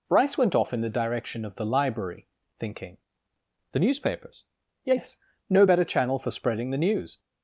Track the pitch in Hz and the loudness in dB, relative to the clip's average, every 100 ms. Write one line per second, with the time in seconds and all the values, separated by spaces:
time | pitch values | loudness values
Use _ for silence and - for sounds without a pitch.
0 | _ 196 277 - 226 131 104 120 113 120 | _ 2 2 2 2 2 0 -2 -2 -2
1 | 117 120 - 120 107 - 110 131 143 110 | -2 -4 -6 -8 -8 -6 -2 0 0 -2
2 | 92 87 _ _ _ _ 110 98 92 92 | -6 -8 _ _ _ _ -10 -8 -14 -14
3 | _ _ _ _ _ _ _ - 208 269 | _ _ _ _ _ _ _ 0 0 0
4 | 113 87 - - _ _ _ _ - 254 | -2 -4 -10 -20 _ _ _ _ -2 -2
5 | - - _ _ _ 190 196 180 170 156 | -2 -20 _ _ _ 6 6 6 2 0
6 | 127 135 127 - 131 110 123 135 175 208 | 0 -2 -4 -2 -2 -2 -2 0 0 0
7 | 85 - _ _ | -4 -14 _ _